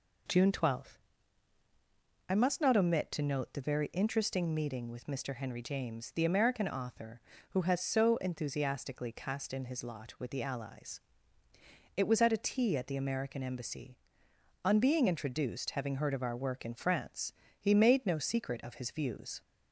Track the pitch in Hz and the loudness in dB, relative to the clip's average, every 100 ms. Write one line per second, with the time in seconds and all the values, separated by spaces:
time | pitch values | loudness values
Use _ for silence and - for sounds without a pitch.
0 | _ _ - 180 190 - 151 131 - - | _ _ 2 4 4 4 2 0 -6 -20
1 | _ _ _ _ _ _ _ _ _ _ | _ _ _ _ _ _ _ _ _ _
2 | _ _ - 196 254 - 285 233 175 165 | _ _ -2 2 2 4 4 4 4 2
3 | - - 147 139 - - 135 147 151 175 | 0 -2 0 0 -2 -4 -2 0 0 0
4 | 214 220 214 190 170 156 147 131 117 117 | 0 0 0 -2 0 0 -2 -4 -6 -8
5 | - 135 - 123 131 120 120 139 123 113 | -6 -6 -6 -4 -4 -4 -4 -4 -4 -6
6 | - - 165 190 233 247 190 139 123 - | -6 0 2 4 2 0 -4 -4 -6 -10
7 | 113 117 _ - _ 185 170 180 - 226 | -14 -14 _ -20 _ -2 2 0 0 2
8 | 226 233 185 165 147 147 143 139 - - | 4 4 0 -2 -2 0 -2 -2 -8 -6
9 | 120 - - 139 - 135 127 123 120 110 | -6 -6 -8 -8 -6 -6 -6 -6 -8 -10
10 | 110 - 127 135 127 123 104 - - - | -12 -10 -6 -4 -4 -4 -8 -14 -16 -16
11 | _ _ _ _ _ - - - _ - | _ _ _ _ _ -20 -20 -20 _ -2
12 | 202 214 233 220 - - 240 139 - 135 | 2 4 4 2 -2 0 0 0 -2 -4
13 | 135 135 139 135 131 127 120 135 127 123 | -2 -2 -4 -6 -4 -6 -8 -10 -14 -18
14 | _ _ _ _ _ _ 185 214 254 320 | _ _ _ _ _ _ 2 4 6 4
15 | 226 165 139 127 131 92 - 147 139 135 | 4 2 -2 0 -2 -2 -4 -4 -2 0
16 | 147 135 123 120 131 127 120 120 180 165 | 0 0 -2 -2 -4 -4 -6 -2 0 0
17 | 90 - - _ _ _ 202 208 226 262 | -2 -8 -10 _ _ _ 4 6 8 6
18 | 208 156 - 233 - 120 120 - 123 - | 2 -2 0 -2 -2 -6 -8 -8 -8 -4
19 | 139 - - - _ _ _ | -4 -4 -10 -14 _ _ _